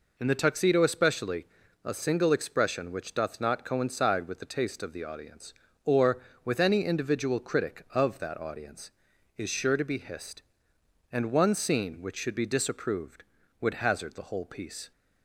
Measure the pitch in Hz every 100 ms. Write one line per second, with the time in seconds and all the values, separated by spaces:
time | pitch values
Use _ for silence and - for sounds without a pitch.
0 | _ _ 127 135 156 - 185 170 165 -
1 | 165 - 98 87 - _ _ _ - -
2 | - 165 170 147 - - 107 - 87 92
3 | - - 107 - 117 123 - 127 127 -
4 | 123 95 87 92 - - 117 - 92 85
5 | 78 76 76 76 - _ _ _ - 135
6 | 127 127 - _ - 123 185 208 175 165
7 | 139 143 131 120 - 143 87 - - 127
8 | 135 - 80 - 80 76 73 - - _
9 | _ _ _ - 107 - 131 139 147 135
10 | - 85 - - _ _ _ _ _ _
11 | _ 123 113 135 190 208 - 135 95 82
12 | 92 - - 107 113 135 - - - 95
13 | 73 - - _ _ _ 113 - 117 98
14 | 80 - - 101 85 - 82 - - _
15 | _ _